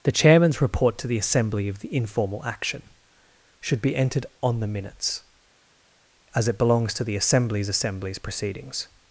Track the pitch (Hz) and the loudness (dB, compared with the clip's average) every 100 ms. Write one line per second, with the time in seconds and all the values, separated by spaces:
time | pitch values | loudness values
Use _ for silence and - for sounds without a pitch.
0 | - - 156 165 170 143 131 - 123 - | 0 6 8 8 6 2 0 2 0 0
1 | 123 113 - 131 110 104 101 98 - 147 | -4 -2 0 0 0 -2 -4 -6 -4 -4
2 | 110 - 98 104 117 - - - - - | -2 -2 -2 -4 -8 -6 -8 -8 -16 -20
3 | _ _ _ _ _ _ - 117 135 135 | _ _ _ _ _ _ -4 -2 -2 0
4 | 131 135 - _ 127 117 104 104 95 - | -2 -2 -8 _ -2 -2 -4 -6 -8 -8
5 | - - _ _ _ _ _ _ _ _ | -8 -8 _ _ _ _ _ _ _ _
6 | _ _ _ 135 113 107 117 120 110 - | _ _ _ -2 -2 2 4 4 2 -2
7 | 113 101 - 127 120 104 101 - 110 95 | -4 -2 2 2 2 -2 -2 -2 -4 -4
8 | 95 95 - - 104 95 - - - _ | -8 -8 -8 -6 -6 -8 -10 -10 -10 _
9 | _ | _